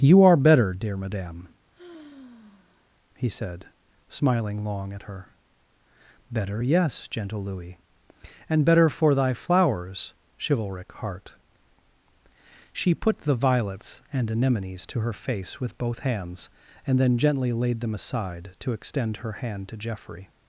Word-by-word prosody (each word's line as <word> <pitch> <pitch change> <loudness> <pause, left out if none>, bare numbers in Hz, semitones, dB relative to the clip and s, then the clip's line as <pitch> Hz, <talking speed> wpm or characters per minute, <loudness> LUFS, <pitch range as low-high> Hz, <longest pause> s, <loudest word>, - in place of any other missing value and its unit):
"You 185 +8 +11
are 185 -2 +11
better, 135 - +7
dear 100 +1 -5
Madame?" 95 -3 -7 1.6
he 125 -2 -2
said, 90 -4 -7 0.4
smiling 110 -6 0
long 100 -1 -5
at 100 - -11
her. 95 -2 -13 1.0
"Better, 110 0 -3
yes, 160 +3 +1
gentle 105 -1 -5
Louis. 90 -2 -9 0.7
And 155 -2 +3
better 165 -1 +7
for 150 -2 +3
thy 130 -2 +2
flowers, 110 - +1 0.3
chivalric 100 -8 -3
heart." 100 -3 -9 1.4
She 175 -2 +2
put 220 +4 -1
the 145 -2 +2
violets 120 -6 0
and 120 -5 -1
anemones 100 -7 -1
to 120 - -4
her 115 +1 -2
face 100 -3 -6
with 125 -2 -6
both 120 +2 -4
hands, 90 -7 -4 0.4
and 130 -1 +3
then 125 -2 +4
gently 135 -3 +2
laid 120 0 -1
them 110 -3 -3
aside 95 -5 -5
to 130 - -3
extend 110 0 -3
her 110 -1 -7
hand 105 -4 -7
to 110 - -10
Geoffrey. 105 -4 -9
115 Hz, 135 wpm, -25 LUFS, 95-130 Hz, 1.6 s, You